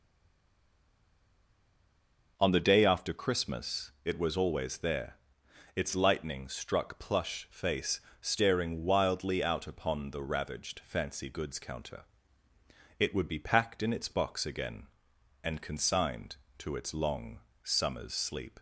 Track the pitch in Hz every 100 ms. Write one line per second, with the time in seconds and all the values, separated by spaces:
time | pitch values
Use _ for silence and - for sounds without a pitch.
0 | _ _ _ _ _ _ _ _ _ _
1 | _ _ _ _ _ _ _ _ _ _
2 | _ _ _ - 98 90 82 101 101 90
3 | - 80 - 120 - 62 - - - _
4 | - 82 82 87 92 73 65 - 85 71
5 | 57 - _ _ _ - - - 90 92
6 | 95 98 80 67 67 - - 90 - -
7 | - 98 87 - - - 92 71 - -
8 | - - - - 101 90 85 82 85 98
9 | 95 92 95 92 78 78 - - 82 76
10 | 71 71 69 71 69 62 - - - 90
11 | 73 - 71 82 76 - - 62 - -
12 | - _ _ _ _ _ _ - - _
13 | 101 98 85 78 - 113 113 - 110 117
14 | - - 73 - 78 67 64 53 - _
15 | _ _ _ _ 82 78 - 76 - 92
16 | 78 60 50 - _ - 90 67 - 78
17 | 76 69 57 58 _ _ - - 78 60
18 | 64 - - 73 64 -